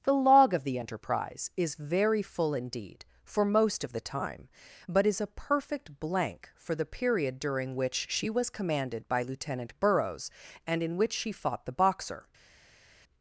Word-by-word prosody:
The 275 - +4
log 270 -4 +9
of 170 - +1
the 130 -3 -2
Enterprise 120 -2 -4
is 170 -5 0
very 195 +8 +1
full 165 -6 -2
indeed, 120 -6 -7 0.2
for 210 - +1
most 210 -3 +3
of 130 -5 -7
the 115 - -4
time, - - -6 0.4
but 195 +3 +4
is 210 -3 +2
a 210 - -2
perfect 275 - -3
blank 175 +2 -3
for 165 - -5
the 160 0 -2
period 155 - -1
during 130 -2 -3
which 130 -1 -1
she - - 0
was 245 +2 0
commanded 135 - -3
by 125 -1 +1
Lieutenant 130 -1 -7
Burrows, 205 +1 +2 0.4
and 165 0 0
in 165 +1 -3
which 220 +3 +2
she 225 - -2
fought 195 - -4
the - - -6
Boxer. 190 +8 +1
165 Hz, 170 wpm, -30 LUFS, 130-210 Hz, 0.4 s, log